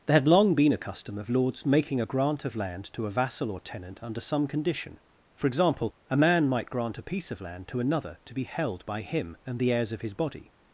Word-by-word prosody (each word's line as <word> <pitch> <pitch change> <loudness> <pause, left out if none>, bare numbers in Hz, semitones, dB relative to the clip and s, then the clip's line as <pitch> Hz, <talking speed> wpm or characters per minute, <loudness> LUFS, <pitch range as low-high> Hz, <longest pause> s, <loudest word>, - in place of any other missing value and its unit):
There 150 - +6
had 150 -2 +6
long 180 +2 +8
been 145 -1 +6
a - - -1
custom 100 +1 -8
of 105 +2 -9
lords 130 +3 +1
making 140 -2 +3
a 115 - 0
grant 140 +3 0
of 125 - -5
land 100 -2 -5
to 115 - -4
a - - -3
vassal 120 0 -1
or 95 - -8
tenant 90 +3 -11
under 115 0 -7
some 145 +3 0
condition. 150 +2 -3 0.4
For - - -3
example, 140 -5 +2 0.2
a 130 - +1
man 155 -1 +6
might 125 -4 -1
grant 120 -3 -3
a - - -10
piece 190 -1 -5
of - - -8
land 90 +1 -11
to 125 - -4
another 145 +5 -1
to - - -12
be 130 - -3
held 130 - -4
by 105 +1 -5
him" 85 - -4
and 125 -1 -6
the 125 0 +3
heirs 120 -2 +1
of 115 - -6
his 110 -3 -6
body." 160 0 -5
130 Hz, 245 wpm, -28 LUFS, 110-150 Hz, 0.4 s, long